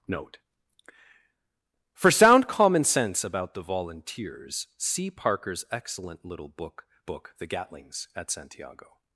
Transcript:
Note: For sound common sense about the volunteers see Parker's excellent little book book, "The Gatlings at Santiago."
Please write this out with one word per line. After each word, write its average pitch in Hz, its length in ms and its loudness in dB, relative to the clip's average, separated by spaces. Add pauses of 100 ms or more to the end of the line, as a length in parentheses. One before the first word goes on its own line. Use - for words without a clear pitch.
Note: - 320 -8 (1500)
For - 180 6
sound 240 360 8
common 185 360 4
sense 117 400 0
about 92 300 -6
the 98 80 -10
volunteers 85 1040 -8 (100)
see - 340 -4
Parker's 98 600 -2
excellent 92 540 -10
little 80 240 -12
book - 360 -14 (200)
book, - 320 -12
"The 85 100 -12
Gatlings 76 680 -10
at 85 160 -10
Santiago." - 680 -14 (140)